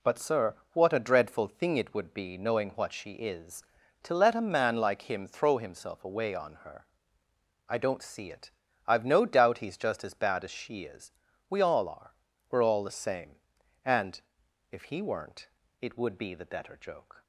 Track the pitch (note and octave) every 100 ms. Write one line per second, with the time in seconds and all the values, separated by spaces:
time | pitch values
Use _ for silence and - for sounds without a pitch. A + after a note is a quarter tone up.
0 | - D3+ - D#3 A2 - _ E3+ E3 D3+
1 | A2+ B2+ A2 - G#2 _ F3 C#3+ G2+ G#2+
2 | F2 - F#2 F2+ G#2+ A2+ G2+ F#2 G2+ -
3 | G#2 G2 A2 F2 E2+ - _ _ _ _
4 | - E3+ G#3+ A3+ A3 D#3+ B2 A2+ G#2+ G2+
5 | - G#2+ F#2+ - D3 C3 A2 F2 F2+ E2+
6 | F#2+ G2+ A2 F2+ D2+ D2+ D#2 - _ _
7 | _ _ _ _ _ _ - A#2 C3 C3
8 | - - F#2 - - _ _ _ - A#2
9 | A#2+ E3 A#3 C3 A#2+ A#2+ G#2 - A2+ G2+
10 | G2 - G#2 F#2 F#2 - - G#2+ D#2+ -
11 | - _ _ _ _ G3 F3+ C#3 F2+ -
12 | - _ _ _ _ B2+ A2+ G#2 G2 -
13 | - F#2 D#2 - _ _ _ _ C3 B2
14 | F#2+ - _ _ _ _ _ F#2+ - D#3+
15 | G3+ F2+ D2+ - - _ _ _ B2 -
16 | A#2+ F#2 G2+ E2+ F2 F2+ - - - D2
17 | _ -